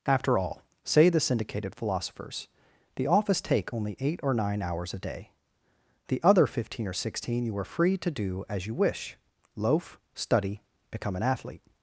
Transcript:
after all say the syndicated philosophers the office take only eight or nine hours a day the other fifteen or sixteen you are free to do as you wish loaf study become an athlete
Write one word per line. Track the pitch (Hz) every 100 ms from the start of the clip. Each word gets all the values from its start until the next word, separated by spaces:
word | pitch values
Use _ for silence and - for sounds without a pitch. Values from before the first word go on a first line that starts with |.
after | - 135 - 113
all | 90 - _ _
say | - 151 175
the | 165
syndicated | - 120 107 101 98
philosophers | - 107 92 - - - - - _ _ _ _
the | - 131
office | 185 214 190
take | - 120 -
only | 120 104 92
eight | 135 170
or | 139
nine | 123 101 101
hours | 90 87 87
a | 95
day | 92 65 107 _ _ _ _ _ _ _ -
the | 131
other | 175 202 139
fifteen | - 110 - 104
or |
sixteen | 90 120 - - 120
you | 120 101
are |
free | 92 - 175 190
to | 175
do | 139 98 92 -
as | 101
you | 95
wish | 127 196 - - - _ _ _
loaf | - 107 160 - - _
study | - - 113 98 104 _ _ _
become | 110 107
an | 92
athlete | 117 127 - 82 _ _